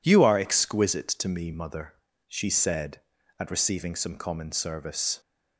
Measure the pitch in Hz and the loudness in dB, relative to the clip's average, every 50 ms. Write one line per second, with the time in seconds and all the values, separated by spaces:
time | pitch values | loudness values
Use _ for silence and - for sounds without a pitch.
0 | - 160 202 202 147 110 104 98 98 - - - - - - 104 104 95 - 80 | 6 8 8 8 10 8 6 4 2 0 0 0 0 0 2 2 2 2 2 -4
1 | - - - - - 98 90 85 85 85 80 80 82 78 - 80 78 78 _ _ | -4 -6 -6 -4 -2 -4 -2 -4 -6 -6 -6 -8 -8 -8 -8 -8 -10 -10 _ _
2 | _ _ _ _ _ _ - - - 101 - - - 95 85 78 76 73 - - | _ _ _ _ _ _ -8 -4 -2 0 0 0 0 0 0 -2 -4 -8 -10 -16
3 | _ _ _ _ _ _ _ _ 92 - 90 - - - 98 87 - 87 87 - | _ _ _ _ _ _ _ _ -8 -6 -2 -2 0 0 -2 -2 -4 -6 -6 -4
4 | - 87 80 - - 90 85 82 80 80 - - - 87 80 78 71 78 73 - | -6 -6 -8 -6 -6 -6 -6 -6 -6 -6 -6 -6 -6 -6 -8 -8 -8 -8 -6 -4
5 | - - - - _ _ _ _ _ _ _ | -4 -4 -6 -6 _ _ _ _ _ _ _